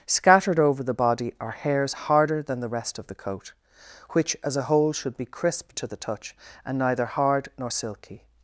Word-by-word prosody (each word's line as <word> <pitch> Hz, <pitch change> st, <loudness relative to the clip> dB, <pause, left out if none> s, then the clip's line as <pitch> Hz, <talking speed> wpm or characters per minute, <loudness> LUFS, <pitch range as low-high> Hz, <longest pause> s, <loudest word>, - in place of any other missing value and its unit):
Scattered 190 Hz, -2 st, +6 dB
over 140 Hz, -3 st, +4 dB
the 125 Hz, 0 st, -2 dB
body 120 Hz, 0 st, 0 dB
are 115 Hz, -, -7 dB
hairs 140 Hz, +2 st, -1 dB
harder 155 Hz, 0 st, +3 dB
than 135 Hz, -4 st, -5 dB
the 120 Hz, -, -5 dB
rest 115 Hz, 0 st, -5 dB
of -, -, -14 dB
the -, -, -12 dB
coat, 95 Hz, -2 st, -9 dB, 0.6 s
which, 165 Hz, 0 st, +2 dB
as 145 Hz, -1 st, -2 dB
a 140 Hz, -, 0 dB
whole, 150 Hz, +2 st, +3 dB
should 135 Hz, -5 st, -5 dB
be 125 Hz, -, -6 dB
crisp 170 Hz, +6 st, -3 dB
to -, -, -5 dB
the -, -, -11 dB
touch -, -, -8 dB, 0.3 s
and 130 Hz, +1 st, -4 dB
neither 125 Hz, -2 st, +1 dB
hard 140 Hz, +2 st, 0 dB
nor 125 Hz, -3 st, -6 dB
silky. 110 Hz, -4 st, -7 dB
135 Hz, 200 wpm, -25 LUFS, 120-150 Hz, 0.6 s, Scattered